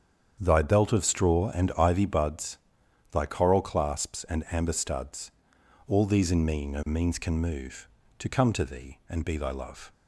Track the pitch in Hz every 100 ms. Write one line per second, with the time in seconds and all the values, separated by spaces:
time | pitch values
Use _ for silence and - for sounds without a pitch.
0 | _ _ _ _ 90 80 76 104 104 107
1 | - - 90 85 98 87 92 - 85 87
2 | 101 80 76 76 - - _ _ _ _
3 | _ 78 73 - 90 95 - 90 76 -
4 | - - - 82 - 85 85 82 - 69
5 | 67 - - _ _ _ _ _ - 101
6 | 104 104 87 87 80 78 71 71 76 78
7 | 87 - - 80 82 73 65 - - _
8 | _ _ - - 127 101 71 64 65 -
9 | _ 85 80 78 69 65 65 - - _